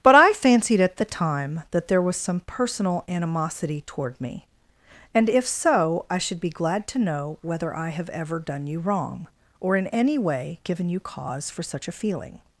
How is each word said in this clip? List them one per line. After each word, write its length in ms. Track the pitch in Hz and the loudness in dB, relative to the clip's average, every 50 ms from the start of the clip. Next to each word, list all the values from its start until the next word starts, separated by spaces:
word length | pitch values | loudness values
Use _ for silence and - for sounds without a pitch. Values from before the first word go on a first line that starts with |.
| - | 10
But 120 | 262 262 | 12 12
I 180 | 294 320 403 427 | 12 10 8 6
fancied 480 | - - 254 247 233 - - 226 190 | 4 6 6 6 6 6 4 4 4
at 160 | 185 185 - | 4 2 2
the 80 | - 220 | -4 -6
time 580 | - - - 175 160 147 143 139 139 151 165 - _ | -6 -2 -2 -2 0 0 -2 -2 -4 -6 -8 -8 _
that 160 | - 170 170 | -2 -2 0
there 140 | - 190 185 | 2 2 2
was 160 | 180 180 180 | 2 2 -2
some 240 | - - - 180 180 | -2 -4 -4 -4 -4
personal 600 | - - - - 247 247 - - 202 185 180 175 - | -6 -8 -4 -2 -2 -2 -2 -2 -2 0 -2 -2 -4
animosity 760 | - 180 175 170 165 165 165 156 160 - - - 151 151 147 - | -6 -6 -4 -4 -2 -2 -2 -2 -4 -4 -6 -6 -6 -6 -8 -10
toward 340 | - - - 139 123 127 _ | -10 -8 -6 -6 -6 -6 _
me; 260 | 131 120 - - _ _ _ _ _ _ _ _ _ _ - - - _ - | -10 -10 -10 -12 _ _ _ _ _ _ _ _ _ _ -20 -20 -20 _ 2
and 160 | 226 220 226 | 2 4 4
if 180 | 226 254 247 | 2 2 0
so, 580 | - - - - 339 294 202 165 160 165 175 - _ | 0 -8 -2 0 2 4 4 2 2 0 -2 -4 _
I 80 | 180 | -4
should 240 | 180 - - 190 165 | -4 -4 -6 -6 -6
be 80 | - 170 | -6 -6
glad 380 | 151 - 170 160 180 214 214 | -4 -2 -2 -2 -2 -2 -4
to 120 | - - 262 | -4 -2 -2
know 380 | 226 180 151 143 143 151 156 _ | -2 0 -2 -4 -6 -8 -10 _
whether 340 | - 165 165 165 170 160 - | -6 -6 -4 -4 -4 -6 -6
I 140 | 160 160 165 | -6 -6 -6
have 200 | 151 165 175 175 | -6 -8 -8 -8
ever 300 | - 165 160 156 165 165 | -8 -8 -6 -6 -6 -6
done 260 | 160 - 139 143 143 | -6 -8 -8 -6 -6
you 140 | 143 156 165 | -6 -6 -4
wrong 480 | 165 196 208 185 139 120 127 - 160 - _ _ _ _ _ _ | -2 -2 -2 -2 -2 -6 -8 -10 -12 -16 _ _ _ _ _ _
or 160 | - 185 190 | -4 -2 -2
in 100 | 190 190 | -2 -4
any 300 | - - 226 240 277 302 | -4 -2 0 0 0 0
way 420 | 285 208 165 143 127 135 151 170 - _ | 0 -2 -2 -2 -4 -6 -10 -12 -10 _
given 260 | - 180 165 180 175 | -6 -6 -4 -4 -4
you 100 | 175 190 | -4 -6
cause 500 | _ - - 139 139 139 127 143 - - | _ -10 -12 -10 -8 -8 -8 -8 -8 -10
for 140 | - - 170 | -10 -10 -10
such 240 | - - - - | -8 -8 -10 -10
a 40 | - | -10
feeling." 500 | - - - 214 185 131 - - - - _ _ _ _ | -10 -6 -4 -4 -4 -4 -8 -12 -16 -20 _ _ _ _